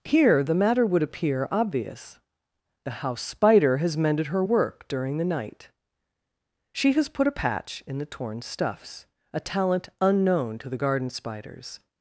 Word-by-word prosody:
Here, 280 - +5
the 160 +4 0
matter 230 +6 +4
would 180 -6 +2
appear 140 -3 -2
obvious. 195 - -3 0.6
The - - -7
House 125 -3 -5
Spider 210 -12 +5
has 165 +1 -1
mended 155 0 +1
her 190 +5 0
work 225 +5 0
during 135 +1 -4
the 165 - -1
night; 175 -2 -5 1.0
she 275 -1 +3
has 300 0 +1
put 275 0 0
a - - +3
patch - - -4
in 135 -2 -7
the 145 - -5
torn 120 -6 -9
stuffs, - - -7 0.3
a - - -2
talent 185 -1 -1
unknown 185 - +2
to 130 - -11
the 130 - -5
Garden 135 -1 -1
Spiders. 115 -4 -11
160 Hz, 160 wpm, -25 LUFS, 135-195 Hz, 1.0 s, Here